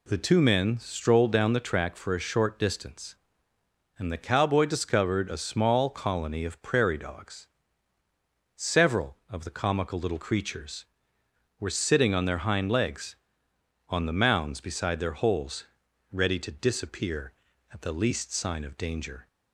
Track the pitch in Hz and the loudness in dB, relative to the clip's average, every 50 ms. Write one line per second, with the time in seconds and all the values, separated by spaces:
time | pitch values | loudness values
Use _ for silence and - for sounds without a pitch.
0 | _ - 104 87 - - 180 180 151 123 104 92 92 107 120 117 - - - - | _ -4 -4 -4 2 4 6 6 8 6 6 4 4 0 -2 -2 -6 -10 -12 -2
1 | - 120 117 117 120 117 104 110 107 110 120 123 - - - 95 85 87 - - | 4 6 6 6 6 6 4 4 4 4 2 0 -2 0 0 0 0 0 -4 -6
2 | - 98 92 87 - - - 117 110 107 107 _ 107 98 - - - 67 - - | -4 -4 -2 -2 -4 -2 2 2 2 2 0 _ -2 -2 -2 -4 -12 -18 -16 -16
3 | - - - _ _ _ _ _ _ _ _ _ _ _ _ _ _ _ _ - | -18 -18 -18 _ _ _ _ _ _ _ _ _ _ _ _ _ _ _ _ -8
4 | 98 85 82 82 - - 123 135 156 127 143 147 156 151 156 143 - - - 107 | -6 -4 -4 -6 -2 0 4 4 4 4 4 2 2 2 0 -6 -2 2 2 2
5 | 98 90 92 95 95 90 82 78 - - - 110 110 113 120 127 135 135 - - | 4 4 0 0 -2 -4 -6 -8 -8 -6 -2 0 2 4 4 2 2 0 -4 -4
6 | - 104 92 87 80 78 78 80 82 85 - _ - - - 127 113 95 80 73 | -4 -2 -2 -2 -2 -4 -4 -4 -4 -6 -8 _ -8 -2 2 2 2 2 0 -2
7 | - 82 - - - - - - - _ _ _ _ _ _ _ _ _ _ _ | -8 -12 -14 -16 -18 -18 -20 -20 -20 _ _ _ _ _ _ _ _ _ _ _
8 | _ _ _ _ _ _ _ _ _ _ _ - - - - 160 170 165 120 101 | _ _ _ _ _ _ _ _ _ _ _ -8 -6 2 4 6 6 6 4 0
9 | 73 69 - _ _ _ 101 82 80 85 - - - 101 98 98 92 - 98 87 | -2 -4 -12 _ _ _ -12 -10 -10 -10 -8 -2 0 0 0 0 -2 -4 -4 -4
10 | 82 90 85 80 - - 113 104 92 - - - 76 73 - - - _ _ _ | -4 -4 -4 -4 -2 -2 -2 -2 -2 -6 -10 -12 -14 -12 -14 -14 -16 _ _ _
11 | _ _ _ _ _ _ _ _ _ _ _ _ 101 95 - - - - 151 147 | _ _ _ _ _ _ _ _ _ _ _ _ -6 -4 -4 -2 2 4 6 6
12 | 135 107 95 90 90 90 90 85 78 110 101 98 95 98 113 127 110 78 76 - | 6 4 4 2 2 0 0 0 0 0 0 0 0 0 0 0 0 -2 -4 -10
13 | - - - _ _ _ _ _ _ _ _ _ _ _ _ _ _ _ 92 85 | -14 -16 -16 _ _ _ _ _ _ _ _ _ _ _ _ _ _ _ -2 -2
14 | 85 80 80 92 113 127 113 90 78 76 73 - - - 85 - 98 90 85 80 | -2 -2 0 2 2 2 2 0 -2 -4 -8 -10 -10 -10 -6 -4 -4 -4 -2 -2
15 | 85 85 80 - - 113 98 78 69 67 - - - _ _ _ _ _ _ _ | -4 -6 -4 0 0 0 0 0 -4 -8 -12 -14 -14 _ _ _ _ _ _ _
16 | _ _ - 92 92 92 95 90 - - 76 73 - 127 117 - - - - - | _ _ -2 -2 0 0 0 -2 -4 -10 -12 -2 -2 -2 -2 -2 -8 -10 -8 -6
17 | 110 90 80 73 71 69 _ _ _ _ _ _ _ _ - 85 - 87 80 80 | -6 -4 -4 -6 -8 -12 _ _ _ _ _ _ _ _ -20 -8 -8 -6 -2 0
18 | 104 120 117 - - - - - - 95 85 80 73 71 71 - - 82 80 80 | 0 0 0 -2 -8 -8 -8 -6 -4 -4 -4 -4 -8 -10 -8 -6 -6 -4 -4 -6
19 | 71 71 65 64 - _ _ _ _ _ | -6 -10 -12 -16 -18 _ _ _ _ _